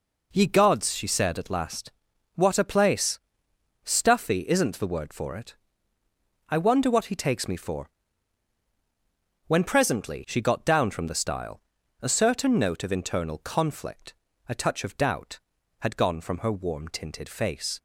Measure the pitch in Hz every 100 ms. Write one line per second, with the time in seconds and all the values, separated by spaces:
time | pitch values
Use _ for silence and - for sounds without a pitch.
0 | _ _ _ 185 196 190 202 135 - -
1 | 101 - 95 82 - 90 82 - - _
2 | _ _ _ - 190 185 190 202 202 117
3 | - - _ _ _ _ _ _ - -
4 | 226 240 - 92 87 180 139 - 95 85
5 | 76 - 73 85 - - _ _ _ _
6 | _ _ _ _ _ 160 190 269 254 226
7 | - 196 143 120 - 90 - 76 71 _
8 | _ _ _ _ _ _ _ _ _ _
9 | _ _ _ _ _ 160 180 185 - 120
10 | - 71 - 123 113 110 - 160 113 -
11 | 82 80 - 65 57 52 _ _ _ _
12 | 131 - 226 247 269 226 98 80 95 95
13 | - 92 80 78 - - 160 - - -
14 | - _ _ _ - 120 - - 101 -
15 | 139 76 - - _ _ _ _ 113 -
16 | 98 80 - 85 113 98 90 76 80 -
17 | 78 - 73 - 107 73 - -